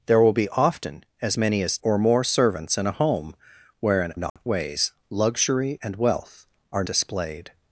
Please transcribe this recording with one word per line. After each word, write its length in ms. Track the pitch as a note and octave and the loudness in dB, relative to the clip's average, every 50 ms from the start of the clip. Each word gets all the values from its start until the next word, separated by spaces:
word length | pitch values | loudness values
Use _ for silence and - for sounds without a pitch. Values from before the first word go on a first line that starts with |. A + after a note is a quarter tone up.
| _ | _
There 160 | - A2+ A2+ | 4 6 6
will 120 | A2+ A2+ G2+ | 6 6 6
be 160 | A2 G#2 F#2+ | 4 -2 0
often 560 | - B2+ C3+ E3+ D#3 - - D2+ C#2+ - _ _ _ _ | 0 2 2 2 0 -2 -10 -10 -10 -10 _ _ _ _
as 180 | A#2+ G#2+ - | -4 -4 -2
many 240 | A2+ A2 G#2+ G#2 G2+ | 0 0 0 0 0
as 160 | F#2 E2+ - - | 0 -2 -4 -2
or 160 | - A2+ G#2+ G#2 | 0 0 2 2
more 260 | G#2+ A2+ A#2 B2 B2+ | 4 4 2 2 0
servants 540 | - - - B2+ A2+ F#2 F2 D#2+ - - - | 0 2 2 2 2 2 -2 -6 -4 -4 -2
in 80 | F#2+ | -2
a 60 | G2+ | -4
home 420 | F#2 - D3+ D#3 B2 E2 D2+ D#2 - _ _ - - - - _ _ _ | 0 0 0 0 0 -2 -6 -10 -14 _ _ -20 -20 -20 -20 _ _ _
where, 220 | - G#2+ G2 F#2+ | 0 0 2 2
in 100 | F2 F2 D#2+ | 0 -2 -6
not 320 | F2 F2 - _ - _ | -6 -8 -8 _ -8 _
ways, 480 | B2 G#2 F2+ D2+ D2 D2 - - - _ _ _ _ | -4 -2 -2 -2 -4 -4 -4 -4 -6 _ _ _ _
luxury 720 | G#2 G2 G#2+ A2+ A#2 - - - C3+ C3 C3+ C3+ D3+ - | -2 0 0 0 2 0 0 0 0 0 -2 -4 -6 -6
and 140 | - G#2+ F#2+ | -8 -8 -4
wealth 500 | G2+ A#2+ A#2+ F#2 D2 - - - - - _ _ _ _ _ | 0 0 0 0 0 -6 -12 -20 -20 -20 _ _ _ _ _
are 120 | - G2 F#2 | -4 -2 -2
displayed. 680 | F2 - - - - G#2 F#2+ E2+ D#2+ D#2 D#2 F2 - _ _ _ _ | 0 -2 -4 -4 -4 -4 -4 -4 -6 -8 -12 -14 -20 _ _ _ _